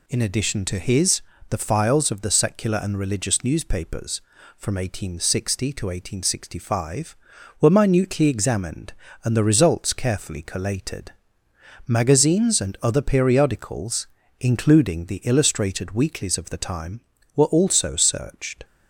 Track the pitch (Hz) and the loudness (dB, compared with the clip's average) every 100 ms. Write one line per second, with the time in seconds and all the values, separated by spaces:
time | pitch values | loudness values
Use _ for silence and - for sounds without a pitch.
0 | _ 123 110 107 - 107 95 98 131 123 | _ -2 0 0 -2 -2 -4 -4 2 2
1 | 185 - - _ - - - 107 107 147 | 2 0 -4 _ -8 -6 0 2 2 2
2 | 151 101 104 - 113 - 117 107 101 98 | 0 -4 -2 0 0 -4 -4 -2 -2 -4
3 | 98 101 95 - 120 156 - 92 82 - | -4 -4 -2 -2 0 -2 -2 -4 -4 -10
4 | - - _ _ - _ - 95 92 - | -8 -12 _ _ -20 _ -6 -4 -6 -6
5 | 95 85 - 117 - - 131 143 101 90 | -8 -4 -2 -2 -2 -4 -4 -6 -6 -8
6 | - 98 - - - 87 - 101 78 87 | -8 -6 -4 -6 -10 -14 -4 -4 -4 -8
7 | 160 - _ - - _ 151 202 202 180 | -10 -16 _ -20 -20 _ 6 6 6 4
8 | 190 - 156 113 113 110 85 - 107 - | 2 2 0 2 0 -2 -4 -10 -16 -20
9 | - - 113 110 107 107 170 117 - - | -20 -6 0 2 4 6 4 4 -4 -2
10 | 131 101 - 73 - 95 98 98 - - | -2 -2 -6 -12 -8 -6 -4 -6 -8 -12
11 | - _ _ _ _ _ - - - 117 | -14 _ _ _ _ _ -20 -16 -2 0
12 | 120 139 151 185 233 214 98 - 117 127 | 6 6 6 4 2 0 -2 -2 0 0
13 | 135 135 131 123 147 107 - 69 104 - | 2 2 4 4 4 0 -8 -10 -6 -6
14 | - _ _ _ 123 120 - 156 107 82 | -8 _ _ _ 0 2 6 6 6 -4
15 | 85 98 - 131 151 - 98 - 95 101 | -6 -6 0 2 2 0 -4 -4 -6 -2
16 | 156 - 95 - 85 - - 87 82 107 | -2 -2 -6 -6 -6 -10 -8 -8 -8 -12
17 | _ _ _ - 151 160 190 - 85 69 | _ _ _ 0 2 4 2 0 -2 0
18 | - - - _ - - - _ | 0 0 -10 _ -14 -14 -20 _